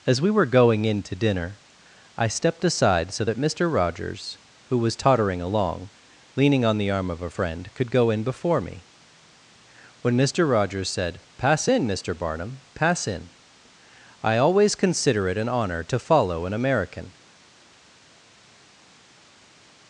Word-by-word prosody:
As 130 0 +3
we 195 +4 +3
were 210 -3 +4
going 120 -4 +5
in 105 -3 -1
to - - -9
dinner, 95 -2 -2 0.6
I 115 - +1
stepped 165 - -1
aside, 95 - +2
so 110 - -2
that 110 0 -2
Mister 155 +4 0
Rogers 85 - -3 0.3
who 125 - +1
was 115 -1 0
tottering 110 -10 +2
along 95 0 -3 0.5
leaning 135 -2 +4
on 110 -1 +2
the 100 -1 -1
arm 95 -2 -2
of 85 +1 -8
a 85 - -7
friend, 90 0 -6
could 130 -3 -4
go 120 -2 +3
in 110 0 -2
before 150 +6 -1
me, 90 -5 -12 1.2
when 120 0 +1
Mister 140 +6 +3
Rogers 100 -7 0
said: 90 -2 -4 0.2
"Pass 155 - +1
in, 255 - +3
Mister 95 -1 -4
Barnum, 85 +10 -7 0.2
pass 165 -1 +1
in; 90 -4 -7 0.9
I 110 +1 +2
always 195 +9 +4
consider 145 - +1
it 90 - -3
an 110 +2 -2
honor 110 -9 -2
to - - -3
follow 85 -2 +2
an 90 - -5
American." 120 -3 -2
110 Hz, 150 wpm, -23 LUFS, 95-135 Hz, 1.2 s, going